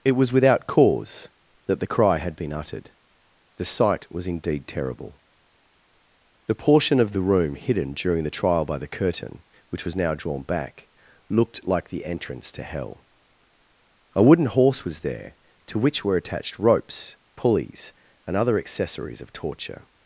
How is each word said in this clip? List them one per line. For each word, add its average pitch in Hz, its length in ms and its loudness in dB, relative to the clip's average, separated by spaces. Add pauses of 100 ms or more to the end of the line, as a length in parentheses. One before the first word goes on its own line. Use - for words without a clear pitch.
It 135 100 4
was 127 200 2
without 131 320 4
cause 80 640 2 (380)
that 98 120 0
the - 140 -4
cry 98 240 4
had 80 180 -6
been 73 180 -8
uttered. - 380 -10 (640)
The 92 80 -4
sight - 440 0
was 87 160 -8
indeed 82 420 -4
terrible. 64 540 -8 (1300)
The 110 80 0
portion 147 440 4
of 107 120 2
the 95 100 -2
room 90 320 2
hidden 73 400 -2
during 82 300 -2
the 76 140 -4
trial 85 280 2
by 73 140 -6
the 71 80 -8
curtain, - 560 -6 (260)
which - 160 -8
was 85 100 -4
now 85 200 0
drawn 73 260 -6
back, 71 460 -8 (420)
looked 113 380 0
like 90 220 -2
the - 140 -10
entrance 76 500 -8
to 67 100 -10
hell. 64 420 -10 (1080)
A 98 80 6
wooden 156 240 8
horse 131 360 2
was 78 180 -8
there, 57 340 -8 (320)
to - 100 -6
which 131 260 0
were 95 140 2
attached - 420 -6
ropes, - 560 0 (200)
pulleys, - 580 -2 (320)
and 87 100 -6
other 113 220 0
accessories 71 640 -6
of 64 100 -16
torture. - 520 -10 (220)